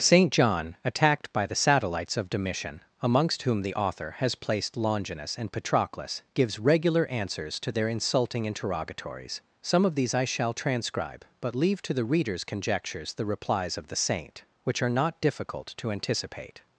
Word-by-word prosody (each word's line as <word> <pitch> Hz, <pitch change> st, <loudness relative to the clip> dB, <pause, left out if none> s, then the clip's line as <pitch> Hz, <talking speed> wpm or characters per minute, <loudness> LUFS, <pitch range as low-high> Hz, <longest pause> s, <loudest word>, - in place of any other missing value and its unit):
Saint 175 Hz, 0 st, +8 dB
John, 85 Hz, -7 st, +3 dB
attacked 150 Hz, -1 st, +3 dB
by 105 Hz, -, +1 dB
the -, -, 0 dB
satellites 100 Hz, -, +3 dB
of 100 Hz, -6 st, -3 dB
Domitian, 95 Hz, -2 st, -3 dB, 0.2 s
amongst 130 Hz, +6 st, +3 dB
whom 120 Hz, -7 st, +1 dB
the 95 Hz, -1 st, -4 dB
author 90 Hz, -6 st, -3 dB
has 125 Hz, -3 st, +1 dB
placed 105 Hz, -5 st, -2 dB
Longinus 100 Hz, -9 st, -2 dB
and -, -, -6 dB
Patroclus, -, -, -1 dB
gives 120 Hz, -7 st, +2 dB
regular 165 Hz, +7 st, +4 dB
answers 100 Hz, -, -4 dB
to -, -, -4 dB
their 110 Hz, -1 st, 0 dB
insulting 115 Hz, +1 st, 0 dB
interrogatories. 65 Hz, -10 st, -6 dB, 0.2 s
Some 180 Hz, +2 st, +4 dB
of 185 Hz, -6 st, +2 dB
these 130 Hz, -3 st, +1 dB
I 125 Hz, +1 st, +3 dB
shall 115 Hz, -2 st, 0 dB
transcribe; 125 Hz, -3 st, -3 dB, 0.2 s
but 125 Hz, -2 st, -3 dB
leave 180 Hz, +9 st, +2 dB
to -, -, -3 dB
the 125 Hz, -3 st, 0 dB
reader's 135 Hz, -, 0 dB
conjectures 100 Hz, -3 st, -3 dB
the -, -, -5 dB
replies -, -, -1 dB
of -, -, -10 dB
the -, -, -9 dB
Saint, -, -, -1 dB, 0.2 s
which -, -, -1 dB
are 125 Hz, -, +3 dB
not 160 Hz, +7 st, +1 dB
difficult 150 Hz, -3 st, -2 dB
to 110 Hz, -, -4 dB
anticipate. 100 Hz, -, -4 dB
120 Hz, 170 wpm, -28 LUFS, 100-145 Hz, 0.2 s, Saint